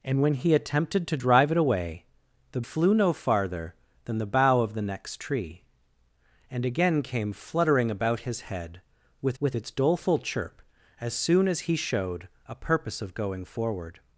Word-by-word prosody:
And 135 +1 +1
when 150 +1 +4
he 150 +4 +2
attempted 160 +4 +1
to 155 - -1
drive 130 +2 +6
it 165 - +1
away, 90 - 0 0.5
the 125 - -2
flew 165 - +2
no 200 -6 +4
farther 90 - -1 0.3
than 115 -2 -4
the 110 - -2
bough 130 +3 +5
of 110 -2 -2
the 110 - -4
next 100 -1 -6
tree, 90 - -5 0.9
and 125 0 -4
again 155 +4 +2
came 120 -6 -3
fluttering 145 -5 +2
about 115 +3 -1
his 120 -1 -5
head, 85 -1 -9 0.4
with 135 -2 -1
with 140 -3 0
its 115 -2 -5
doleful 165 +3 +2
chirp, - - -6 0.4
as 120 0 -4
soon 180 +10 +4
as 175 -4 -1
he 170 -1 0
showed 95 - -3 0.2
a - - -10
purpose 160 -4 -2
of 95 -4 -8
going 95 -3 -5
forward. 95 -5 -6
125 Hz, 175 wpm, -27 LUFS, 100-150 Hz, 0.9 s, drive